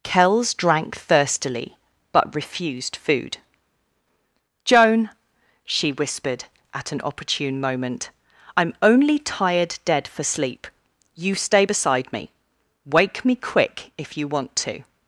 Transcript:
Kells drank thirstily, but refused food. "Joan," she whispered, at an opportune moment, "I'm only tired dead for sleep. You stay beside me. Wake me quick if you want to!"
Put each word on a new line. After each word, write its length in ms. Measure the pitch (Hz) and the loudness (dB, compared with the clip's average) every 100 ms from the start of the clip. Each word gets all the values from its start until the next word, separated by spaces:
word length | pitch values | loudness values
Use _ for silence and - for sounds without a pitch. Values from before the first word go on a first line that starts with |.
Kells 500 | - 185 180 220 240 | 0 4 4 4 0
drank 420 | - 175 156 - | 0 2 2 0
thirstily, 800 | - - 160 139 - 139 117 - _ _ _ _ | -12 2 2 4 -2 -4 -6 -10 _ _ _ _
but 240 | - - | 0 0
refused 600 | 151 - - 170 127 - | -6 -10 -8 -6 -6 -10
food. 420 | - - 135 - - _ _ _ _ _ _ _ _ _ _ _ _ | -6 -2 -2 -2 -14 _ _ _ _ _ _ _ _ _ _ _ _
"Joan," 440 | - 240 226 226 220 _ _ _ _ _ | 4 6 6 4 -2 _ _ _ _ _
she 260 | - - 156 | -6 -2 -2
whispered, 540 | 135 147 - 143 123 - _ _ | -2 -6 -4 -6 -6 -10 _ _
at 180 | 127 - | -12 -8
an 100 | 143 | -6
opportune 600 | - - - - 143 135 | -6 -8 -6 -4 -4 -4
moment, 480 | 135 127 127 120 - _ _ _ - - | -4 -4 -6 -6 -10 _ _ _ -6 -2
"I'm 180 | 170 - | -2 2
only 380 | 214 247 294 294 | 4 6 4 2
tired 600 | - - 185 175 170 - | -2 -2 0 2 -2 -4
dead 220 | - 147 - | -2 -2 -2
for 140 | - | -8
sleep. 440 | 147 - 135 - - _ _ _ _ | -6 -2 -4 -6 -18 _ _ _ _
You 200 | - 185 | -6 -4
stay 300 | 196 - 202 | -2 2 4
beside 500 | 196 208 156 127 127 | 4 0 0 0 -2
me. 180 | 110 - _ _ _ _ _ 139 | -10 -10 _ _ _ _ _ 0
Wake 380 | 156 196 - | 2 2 0
me 120 | 254 254 | 0 0
quick 560 | - 202 127 - - - | 0 0 0 -4 -16 -14
if 200 | 147 - | -12 -8
you 100 | 147 | -4
want 280 | 147 131 - | -4 -4 -6
to!" 260 | - 107 - _ | -6 -10 -16 _